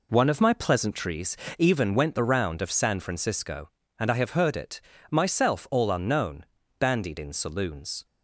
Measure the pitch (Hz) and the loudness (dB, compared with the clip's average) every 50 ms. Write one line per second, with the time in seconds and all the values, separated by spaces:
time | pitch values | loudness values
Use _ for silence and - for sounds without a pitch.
0 | _ _ 113 117 127 143 151 - 220 226 233 - - - 143 117 - 104 - - | _ _ 4 4 4 4 4 4 4 2 2 0 2 2 2 2 2 -2 -4 -4
1 | - 92 82 76 90 - - - - - - - 165 175 185 139 120 98 98 117 | -6 -4 -4 -4 -6 -8 -8 -10 -12 -14 0 2 4 4 6 4 2 2 4 2
2 | 151 160 - 131 120 117 131 127 110 87 80 82 95 - - - - 113 101 95 | 2 2 0 0 2 2 2 2 2 0 -2 -4 -4 -4 -2 0 0 0 0 -2
3 | - - 87 85 - 113 101 - - - 78 71 76 _ _ _ _ _ _ _ | -4 -6 -6 -4 -4 -4 -4 -4 -6 -8 -8 -8 -10 _ _ _ _ _ _ _
4 | 113 110 117 123 123 - - 165 180 156 - 78 - _ - - _ - - - | -2 0 2 0 -2 0 2 0 2 2 0 -4 -8 _ -14 -16 _ -20 -20 -20
5 | - - 156 156 175 190 - - 269 208 113 - - - - 123 117 104 92 90 | -8 -2 0 0 0 0 0 0 2 0 0 -2 -4 -2 0 0 2 2 0 0
6 | 87 107 139 156 117 80 71 71 - _ _ _ _ _ _ _ 139 131 131 117 | 0 0 0 0 -2 -4 -6 -12 -18 _ _ _ _ _ _ _ 0 0 0 0
7 | 95 85 73 78 76 73 73 - - 82 78 95 98 87 76 69 69 - - - | -2 -4 -6 -8 -8 -8 -8 -8 -8 -6 -4 -4 -4 -4 -6 -10 -10 -10 -12 -12
8 | - _ _ _ | -14 _ _ _